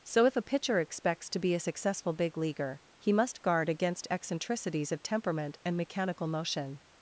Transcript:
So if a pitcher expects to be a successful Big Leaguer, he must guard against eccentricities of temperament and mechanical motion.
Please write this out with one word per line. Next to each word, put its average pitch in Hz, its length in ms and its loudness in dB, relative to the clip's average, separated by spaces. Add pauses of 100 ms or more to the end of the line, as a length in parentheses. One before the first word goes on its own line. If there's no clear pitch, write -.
So 226 220 4
if 262 100 6
a 240 60 2
pitcher 240 380 2
expects - 500 -2
to 190 100 -2
be 175 140 2
a 170 60 2
successful 175 560 -2
Big 165 240 0
Leaguer, 147 460 -4 (160)
he - 140 2
must 220 300 2
guard 165 260 2
against 175 420 -2
eccentricities 170 840 -2
of 147 100 -4
temperament 160 640 -2
and 175 120 -2
mechanical 175 520 -2
motion. 156 520 -4 (220)